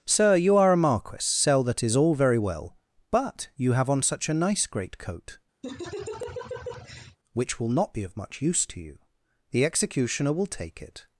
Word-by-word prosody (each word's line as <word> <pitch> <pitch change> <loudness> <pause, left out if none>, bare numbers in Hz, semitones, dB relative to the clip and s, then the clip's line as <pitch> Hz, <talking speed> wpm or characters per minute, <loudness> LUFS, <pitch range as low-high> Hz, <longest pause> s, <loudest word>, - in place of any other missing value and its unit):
Sir, 210 -2 +5
you 195 +3 +4
are 190 -2 +7
a 180 - +5
Marquis; 150 - 0
sell 135 -2 +3
that 120 0 -3
is 115 0 +1
all 155 +4 +4
very 130 -4 +3
well; 95 -8 -6 0.4
but - - -2
you 125 0 0
have 130 +2 0
on 140 -1 +1
such 130 - 0
a - - 0
nice 190 +6 +1
great - - -9
coat, - - -14 2.0
which 125 +1 -4
will 115 -2 -4
not 125 - -1
be 110 - -7
of 95 +2 -14
much 100 +5 -12
use 170 +4 +2
to 90 - -14
you. 75 -4 -18 0.5
The 125 +3 +2
Executioner 145 - -1
will 195 +6 -2
take 85 - -11
it. - - -18
135 Hz, 180 wpm, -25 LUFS, 115-170 Hz, 2.0 s, are